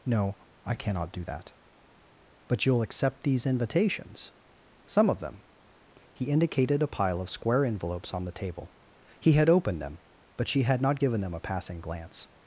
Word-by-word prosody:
"No, 105 -5 0 0.3
I - - -2
cannot 85 -5 -4
do 90 - -8
that. - - -11 0.9
But 125 -1 +1
you'll 125 -3 +4
accept 135 +6 +1
these 130 -4 +3
invitations 130 - 0 0.5
some - - +5
of - - -1
them?" - - -11 0.7
He 130 +3 -5
indicated 145 -2 +2
a 150 - +3
pile 95 -7 -1
of 95 - -7
square 125 +8 +2
envelopes 90 -6 -3
on 90 0 -4
the 90 - -7
table. 90 -3 -9 0.5
He 160 - +6
had 155 +1 +5
opened 165 - +4
them 75 +4 -10 0.4
but - - -1
she 135 - +3
had 130 0 +2
not 140 +2 +1
given 130 -7 +1
them 95 -3 -5
a 85 - -7
passing 90 -2 -3
glance. 80 0 -6
115 Hz, 175 wpm, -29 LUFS, 90-135 Hz, 0.9 s, He